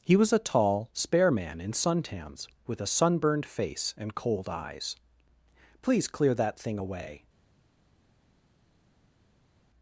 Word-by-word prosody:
He 180 - +6
was 220 +3 +5
a 225 - +6
tall, 105 - +2
spare 180 +2 +4
man 85 - -3
in 105 +5 -6
suntans, 110 - -1 0.2
with - - -7
a 100 - -5
sunburned 155 - +3
face - - -3
and 105 0 -8
cold 105 -6 -3
eyes. 75 -6 -6 0.9
"Please 245 -10 +2
clear 140 -4 +2
that 110 -3 -1
thing 110 -3 -6
away." 95 -7 -9
110 Hz, 120 wpm, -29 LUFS, -, 0.9 s, He